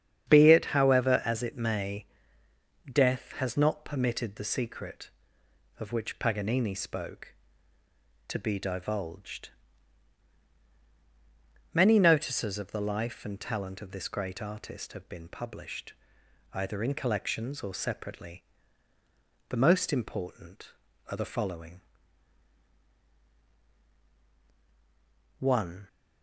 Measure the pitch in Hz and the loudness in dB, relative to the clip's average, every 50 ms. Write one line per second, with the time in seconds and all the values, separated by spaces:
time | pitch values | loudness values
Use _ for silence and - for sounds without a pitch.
0 | _ _ _ _ _ - 151 147 151 151 160 170 - - - 143 135 135 131 127 | _ _ _ _ _ 8 8 10 10 10 8 8 6 0 2 4 4 6 6 4
1 | 123 131 127 123 - 117 117 113 120 117 - 127 117 113 110 104 98 98 101 104 | 4 4 2 2 2 -2 -2 -2 -4 -6 -4 -2 -2 0 0 0 -2 -4 -6 -8
2 | - _ _ _ _ _ _ _ _ _ _ _ _ _ _ _ _ 147 123 147 | -10 _ _ _ _ _ _ _ _ _ _ _ _ _ _ _ _ 0 4 4
3 | 131 127 127 127 - - - - 135 120 - 147 147 151 - - - - 147 135 | 6 6 4 0 -8 -14 -6 -4 -4 0 2 4 4 4 2 0 -10 -6 -2 0
4 | 127 123 117 - 120 104 101 - 104 - - - 123 113 - - - 87 - _ | 0 0 0 -2 -6 -6 -6 -6 -6 -4 -2 -2 -2 -4 -6 -10 -12 -12 -12 _
5 | - - _ _ _ _ _ _ _ _ _ _ _ _ _ - 110 101 120 117 | -18 -18 _ _ _ _ _ _ _ _ _ _ _ _ _ -10 -6 -2 -2 -4
6 | 104 - - _ - 120 104 107 101 101 123 131 120 104 95 - - - - 95 | -4 -4 -10 _ -2 -2 0 0 -2 0 0 0 0 -2 -2 -6 -8 -6 -6 -6
7 | 85 87 95 - - - - _ _ _ _ _ _ _ _ _ _ _ _ _ | -6 -8 -10 -14 -18 -20 -20 _ _ _ _ _ _ _ _ _ _ _ _ _
8 | _ _ _ _ _ - - 110 - 110 104 95 - 98 92 92 - - 107 104 | _ _ _ _ _ -8 -8 -4 -4 -2 -4 -2 -4 -4 -6 -4 -4 -4 -4 -2
9 | 90 82 85 87 - - - - - - _ _ _ _ _ _ _ _ _ _ | -4 -6 -8 -12 -14 -14 -14 -14 -14 -18 _ _ _ _ _ _ _ _ _ _
10 | _ _ _ _ _ _ _ _ _ _ _ _ _ _ _ _ _ _ _ _ | _ _ _ _ _ _ _ _ _ _ _ _ _ _ _ _ _ _ _ _
11 | _ _ _ _ _ _ _ _ _ _ _ - _ _ - 160 185 214 226 214 | _ _ _ _ _ _ _ _ _ _ _ -20 _ _ 2 4 6 6 8 8
12 | 185 170 160 143 - - - - - 107 95 104 98 - - 107 104 104 101 107 | 8 8 6 6 4 -2 -4 -4 -2 -4 -4 -6 -6 -4 -4 -2 -2 0 0 -2
13 | 117 120 - - - 107 101 98 - - 120 104 98 95 95 - 104 92 98 95 | -2 -4 -6 -8 -8 -8 -8 -8 -4 -4 -2 -2 -2 -4 -6 -10 -10 -10 -8 -8
14 | - - - 107 95 95 92 - 110 104 107 104 - - 87 - - - - 98 | -8 -6 -4 -4 -4 -4 -6 -6 -6 -6 -6 -8 -10 -12 -10 -10 -12 -10 -12 -14
15 | - _ - 85 82 82 - - 120 117 107 87 80 - - - - - - _ | -12 _ -12 -12 -10 -12 -8 -8 -8 -8 -8 -12 -12 -10 -10 -12 -12 -14 -20 _
16 | _ _ _ _ _ _ _ _ _ _ - 92 98 95 110 98 110 131 139 - | _ _ _ _ _ _ _ _ _ _ -4 -4 -4 -2 -2 -2 -2 -2 -2 -2
17 | - 127 107 101 - - - - 113 127 147 - - 98 92 - - 120 107 - | 0 0 0 0 -2 -4 -6 -4 -6 -6 -6 -6 -8 -8 -6 -4 -4 -4 -4 -4
18 | - - - - 87 87 87 - _ _ _ _ _ _ _ _ _ _ _ _ | -8 -12 -10 -10 -14 -14 -14 -16 _ _ _ _ _ _ _ _ _ _ _ _
19 | _ _ _ _ _ _ _ _ _ _ - 117 127 151 190 175 - - 147 127 | _ _ _ _ _ _ _ _ _ _ 0 4 6 6 4 4 2 -2 -2 -2
20 | 113 - - 107 90 90 - - 92 85 95 _ - - _ _ _ _ _ _ | -2 -4 -6 -6 -6 -6 -10 -16 -18 -18 -18 _ -20 -20 _ _ _ _ _ _
21 | _ - 101 98 110 - - 123 107 95 87 82 82 82 85 95 _ _ _ _ | _ -10 -6 -6 -6 -4 -2 -2 -2 -2 -4 -6 -12 -14 -16 -18 _ _ _ _
22 | _ _ _ _ _ _ _ _ _ _ _ _ _ _ _ _ _ _ _ _ | _ _ _ _ _ _ _ _ _ _ _ _ _ _ _ _ _ _ _ _
23 | _ _ _ _ _ _ _ _ _ _ _ _ _ _ _ _ _ _ _ _ | _ _ _ _ _ _ _ _ _ _ _ _ _ _ _ _ _ _ _ _
24 | _ _ _ _ _ _ _ _ _ _ _ _ _ _ _ _ _ _ _ _ | _ _ _ _ _ _ _ _ _ _ _ _ _ _ _ _ _ _ _ _
25 | _ _ _ _ _ _ _ _ 131 135 131 117 95 85 87 92 101 - _ _ | _ _ _ _ _ _ _ _ 2 2 2 2 0 -2 -8 -12 -16 -20 _ _
26 | _ _ _ _ | _ _ _ _